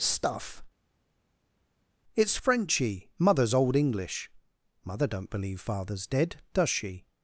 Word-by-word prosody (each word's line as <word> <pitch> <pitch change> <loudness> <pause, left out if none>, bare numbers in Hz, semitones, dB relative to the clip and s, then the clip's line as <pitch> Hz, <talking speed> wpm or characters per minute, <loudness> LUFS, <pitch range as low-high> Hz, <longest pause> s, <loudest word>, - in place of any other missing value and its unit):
"Stuff! - - -1 1.5
it's 215 -2 +4
Frenchy; 155 - +1
mother's 135 - +4
old 130 0 +4
English. 125 -11 0 0.5
Mother - - -1
don't 95 0 -7
believe 95 -3 -6
father's 100 0 -6
dead, 160 +7 -1
does 180 -6 +3
she?" 95 -3 -3
125 Hz, 110 wpm, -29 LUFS, -, 1.5 s, it's